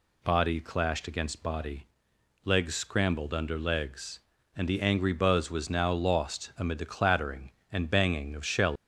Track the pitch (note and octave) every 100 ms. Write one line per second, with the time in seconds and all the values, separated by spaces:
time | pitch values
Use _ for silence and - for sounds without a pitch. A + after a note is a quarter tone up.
0 | _ _ - E2+ E2+ E2 - F2+ E2 D#2+
1 | - E2 D#2 - E2 D#2 D2 C#2+ - _
2 | _ _ _ _ G2 F#2+ E2+ - - G#2
3 | F#2+ D#2+ D2+ D#2+ D#2+ D#2+ E2 E2 D2 C2+
4 | - - _ _ _ - F2+ F#2+ G2+ G2
5 | F#2+ E2 F#2+ F2+ D#2+ E2 D2 F2 F2 F2
6 | F2 E2+ D2 - - - F2 D#2+ E2 -
7 | G2 F2 D2 C2+ C2+ _ _ F#2+ D#2+ G2
8 | F#2+ D#2 C#2+ D2+ - - F#2 C#2+